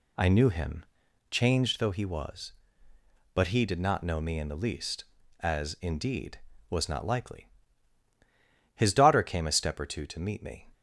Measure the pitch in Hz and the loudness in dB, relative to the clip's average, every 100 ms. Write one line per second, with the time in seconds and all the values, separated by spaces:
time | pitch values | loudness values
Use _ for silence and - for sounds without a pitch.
0 | _ - 92 98 131 80 71 73 - _ | _ 2 6 6 6 2 -6 -8 -14 _
1 | _ _ _ - 120 127 123 - 110 92 | _ _ _ 0 2 4 0 0 -2 -2
2 | 98 80 67 - - - _ _ - - | -4 -4 -6 -10 -16 -18 _ _ -20 -20
3 | _ _ _ - 90 120 110 87 95 95 | _ _ _ 0 2 2 0 0 0 0
4 | 85 80 80 80 73 73 113 - - - | -2 -2 -2 -2 -4 -4 -4 -4 -8 -10
5 | - _ _ _ 85 78 76 - 90 78 | -14 _ _ _ -2 -2 -4 -6 -4 -2
6 | 127 107 - - - - _ 87 - 73 | -2 -4 -8 -14 -20 -20 _ -4 -2 -4
7 | 85 123 - - - - _ _ _ _ | -2 -4 -6 -18 -18 -20 _ _ _ _
8 | _ _ _ _ _ _ _ - 107 117 | _ _ _ _ _ _ _ 0 2 8
9 | 143 135 - 90 80 - 80 - 73 - | 8 6 0 -4 0 0 -2 -4 -8 -8
10 | 73 82 92 104 - - - _ | -10 -6 -6 -6 -12 -16 -20 _